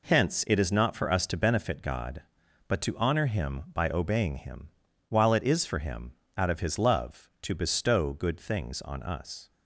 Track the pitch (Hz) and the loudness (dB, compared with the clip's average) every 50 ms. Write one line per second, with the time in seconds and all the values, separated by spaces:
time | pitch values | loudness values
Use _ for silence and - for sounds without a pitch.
0 | _ - 175 147 101 82 - - - - 107 95 98 87 95 107 113 104 - - | _ 4 4 4 4 2 0 -4 0 2 2 2 4 2 4 4 2 2 0 -2
1 | - 71 87 92 - - - 85 - 110 120 104 - - 78 - - 71 65 62 | 0 2 2 0 0 -2 -2 2 2 2 2 2 -2 -4 -6 -4 -4 -4 -4 -4
2 | 58 62 67 - - _ _ _ _ _ _ _ _ _ 98 95 - - - - | -6 -6 -8 -10 -14 _ _ _ _ _ _ _ _ _ -4 -2 -2 -4 -2 0
3 | 113 127 147 156 151 135 104 101 76 69 67 67 - - - 85 85 73 71 87 | 0 2 2 2 0 2 0 0 0 0 -2 -6 -8 -6 -2 0 0 2 2 0
4 | 87 90 107 117 107 80 69 65 - 65 64 - - - _ _ _ _ _ _ | 0 0 0 0 0 0 -2 -6 -10 -12 -12 -12 -16 -18 _ _ _ _ _ _
5 | _ _ 110 110 110 113 113 110 - 120 156 170 - - - - 76 73 58 57 | _ _ 4 4 6 6 4 4 4 2 0 0 0 -4 -4 -4 -4 -6 -8 -8
6 | 60 60 - _ _ _ _ - 95 87 85 - 90 87 - - 107 123 113 67 | -10 -14 -16 _ _ _ _ 0 0 0 0 0 -2 -4 -2 2 2 2 2 2
7 | 60 57 - - - _ _ _ - - 95 - 87 82 - - - 120 120 98 | -2 -6 -12 -18 -20 _ _ _ -6 -6 -4 -2 -2 -2 -2 -2 2 2 2 2
8 | 78 71 69 73 - 87 80 - - - 110 95 64 58 - - - - 69 67 | 2 0 -2 -2 -2 -4 -4 -4 -6 -6 -4 -4 -4 -6 -10 -10 -8 -8 -8 -8
9 | 57 - 87 - - - - - - _ _ _ _ | -6 -6 -8 -8 -8 -14 -16 -16 -18 _ _ _ _